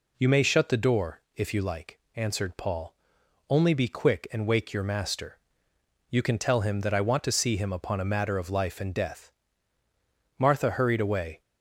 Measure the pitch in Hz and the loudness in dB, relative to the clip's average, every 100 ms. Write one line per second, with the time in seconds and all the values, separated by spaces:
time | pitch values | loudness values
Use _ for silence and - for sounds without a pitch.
0 | _ _ 127 139 135 160 151 123 127 117 | _ _ 4 4 4 2 2 2 2 2
1 | 82 - _ - 104 107 95 82 - - | -2 -8 _ -6 -2 -2 -2 -6 -10 -20
2 | _ - 110 - 95 - 101 82 80 _ | _ -6 -4 -2 -4 -4 -4 -4 -6 _
3 | _ _ _ _ _ 143 170 143 123 - | _ _ _ _ _ 2 4 2 0 2
4 | 147 98 - 113 107 113 - 104 98 104 | 2 2 -4 -4 2 0 0 -4 -2 -2
5 | 92 - 80 - _ _ _ _ _ _ | -4 -6 -10 -16 _ _ _ _ _ _
6 | _ 123 - 110 - 123 104 101 101 101 | _ -2 0 0 0 2 0 0 0 0
7 | 104 139 - - 127 104 101 92 - 101 | 2 0 0 -2 0 0 -2 -4 -4 -2
8 | 95 104 104 98 87 98 92 - 98 92 | 0 -2 0 -2 -2 -2 -2 -4 -6 -2
9 | 87 - - _ _ _ _ _ _ _ | -4 -6 -20 _ _ _ _ _ _ _
10 | _ _ _ _ 131 143 123 101 123 113 | _ _ _ _ 2 4 0 0 0 2
11 | 101 101 82 - _ _ | 0 -2 -4 -12 _ _